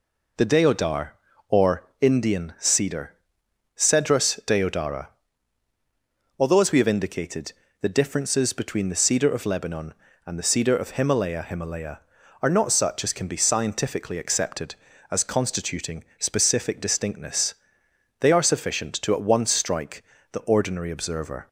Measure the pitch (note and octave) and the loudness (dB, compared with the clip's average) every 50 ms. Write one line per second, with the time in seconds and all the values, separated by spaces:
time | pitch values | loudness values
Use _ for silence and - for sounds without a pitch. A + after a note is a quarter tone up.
0 | _ _ _ _ _ _ _ - A#2 G#2+ D3 D#3+ E3 D3+ A#2 - F#2+ E2 D2+ D2 | _ _ _ _ _ _ _ -2 2 4 4 4 4 4 2 2 0 -2 -2 -2
1 | D2+ - _ _ _ _ _ _ _ _ - G2+ F#2+ F#2 F2 - - _ _ _ | -4 -6 _ _ _ _ _ _ _ _ 4 4 6 4 4 0 -4 _ _ _
2 | C3+ C3 C3 B2+ A2+ A2 G2+ F2 E2+ E2 E2+ _ - - - - G2+ F#2 E2+ D#2 | 2 4 4 2 2 0 0 -2 -4 -8 -12 _ -2 0 0 0 0 -2 -4 -8
3 | C#2 - _ _ _ _ _ _ _ _ _ _ _ _ _ - - - - D#3 | -10 -12 _ _ _ _ _ _ _ _ _ _ _ _ _ -2 2 2 2 2
4 | C#3+ - D3 B2+ - - - - _ - G#2+ G2+ F#2+ F2+ - F2 D#2 D2 C#2+ C2+ | 4 2 2 2 2 0 -2 -4 _ 0 2 2 2 0 0 -2 -4 -4 -6 -6
5 | - - _ _ _ _ _ _ _ _ _ _ _ _ _ _ _ _ _ _ | -10 -14 _ _ _ _ _ _ _ _ _ _ _ _ _ _ _ _ _ _
6 | _ _ _ _ _ _ _ - C3+ C3 F3 G3 G3 - - C3+ A2+ A2 G#2 G2+ | _ _ _ _ _ _ _ -2 2 4 6 4 6 6 4 4 4 4 2 2
7 | F2 F2 - F#2 E2+ - - E2 D2+ - - _ _ _ _ _ - G2+ F#2+ - | 0 -2 -4 -8 -8 -6 -8 -10 -10 -10 -16 _ _ _ _ _ -4 0 2 2
8 | C#3 C#3 - D3 C#3 - - C#3 C3 A#2+ - - A2+ - - G#2+ G2 F#2 F2 - | 0 2 -2 -4 -4 0 0 0 0 -2 -2 -6 -8 -4 -2 -2 -2 -2 0 0
9 | - - B2 B2 C3+ C#3+ - A#2+ - G#2 F#2+ F2+ F2 E2+ E2 D#2+ D#2+ D#2+ - _ | 0 2 2 2 2 2 0 0 -2 -4 -4 -2 -4 -6 -6 -8 -8 -10 -14 _
10 | _ _ _ _ _ F2 E2+ E2+ - - - A#2+ A#2 B2+ B2+ - F#2+ - - - | _ _ _ _ _ -8 -8 -4 -2 0 0 2 2 2 2 2 0 -4 -2 -2
11 | C3 C#3+ C#3 A#2+ G2 E2+ E2+ E2 E2 - G2 E2+ E2 E2 E2 E2+ D#2+ D2+ C#2+ - | 0 2 2 2 0 -2 -2 -6 -6 -8 -8 -8 -8 -8 -8 -8 -10 -10 -12 -14
12 | _ _ _ _ _ - _ - - E3+ F3 G#3 G#3+ D#3+ - - G#2 E2+ - - | _ _ _ _ _ -20 _ -2 0 2 4 2 2 2 2 2 2 0 -2 -4
13 | - - - - F#2+ F2 F2+ - - - A#2 A2 A2+ G#2+ G2+ - - C3 - F2+ | -6 -6 -6 -6 -6 -8 -4 0 0 2 2 2 0 -2 -2 -2 -4 -4 -4 -8
14 | - - F2+ E2+ - - - - F#2 - - - D#2+ D2+ - _ _ _ _ - | -8 -6 -8 -8 -4 -4 -2 -2 -2 -4 -4 -10 -10 -10 -12 _ _ _ _ -20
15 | _ _ - F#2+ - - - C3 B2+ - - G2+ - - - E2 - - E2 D#2 | _ _ -4 -2 -2 0 0 -2 -2 0 -4 -6 -6 -6 -8 -6 -8 -8 -10 -12
16 | - _ _ _ - - - G#2 - - - A#2+ - - - - - G2+ - - | -14 _ _ _ -6 -2 0 0 2 2 2 0 0 -4 -6 -4 -4 -4 -2 -2
17 | - G#2 - - D2+ D2+ - - - - - _ _ _ _ _ _ _ _ _ | -2 -4 -4 -6 -12 -6 -4 -4 -4 -4 -6 _ _ _ _ _ _ _ _ _
18 | _ _ _ _ - C#3 E3+ F3 D#3+ - D#3 - - F2+ - - E2 D2 C#2 - | _ _ _ _ 4 6 6 6 4 2 0 0 -2 -6 -6 -4 -6 -8 -8 -6
19 | - - G#2 - G2+ G2 A2+ A#2 A2+ - - - - - F2+ D#2+ D2 - - - | 0 0 0 0 4 4 4 4 4 0 0 0 0 0 -2 -2 -2 -8 -14 -20
20 | _ _ _ _ _ _ - G#2+ - - A2 G#2+ G2+ F#2+ F#2 F2 E2+ E2+ E2 D#2 | _ _ _ _ _ _ -10 -8 2 4 4 4 4 2 -4 -4 -4 -6 -6 -6
21 | - - E2 D#2+ D#2 D2 C#2 B1 - _ | -6 -6 -6 -6 -6 -6 -8 -12 -10 _